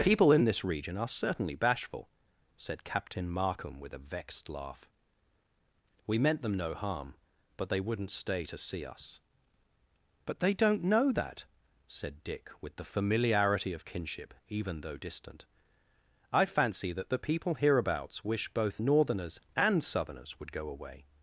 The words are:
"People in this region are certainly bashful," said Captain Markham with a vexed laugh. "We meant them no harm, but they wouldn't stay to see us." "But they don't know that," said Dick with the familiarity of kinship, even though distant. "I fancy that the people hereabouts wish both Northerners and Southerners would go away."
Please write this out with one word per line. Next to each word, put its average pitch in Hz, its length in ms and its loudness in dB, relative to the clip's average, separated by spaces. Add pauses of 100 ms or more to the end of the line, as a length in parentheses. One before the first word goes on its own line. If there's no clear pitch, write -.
"People 196 300 8
in 143 140 8
this 110 180 2
region 85 340 -2
are 113 100 -2
certainly - 460 -2
bashful," 113 560 0 (480)
said - 260 -8
Captain - 460 -4
Markham 87 500 -2
with 69 140 -10
a 67 80 -12
vexed - 480 -10
laugh. 69 400 -10 (1200)
"We 110 100 0
meant 151 240 2
them 107 160 0
no 82 160 -2
harm, 78 400 -4 (420)
but 95 140 -4
they 98 100 2
wouldn't 98 300 -4
stay 92 360 -4
to 82 120 -8
see 82 260 -6
us." - 360 -12 (1040)
"But - 140 -6
they 190 160 2
don't 208 260 4
know 220 300 4
that," 87 340 -2 (400)
said 73 380 -8
Dick - 260 -6 (120)
with 76 160 -10
the - 140 -10
familiarity 101 840 2
of 80 120 -8
kinship, 78 480 -8 (140)
even 98 340 -4
though 76 160 -6
distant. - 480 -10 (880)
"I 165 120 4
fancy 117 480 0
that 90 160 -6
the 127 100 2
people 165 340 -2
hereabouts 95 720 2
wish 110 260 -2
both 110 300 0
Northerners 117 640 2 (160)
and 185 260 4
Southerners 69 560 -4
would 78 140 -10
go 78 160 -4
away." 69 380 -12 (160)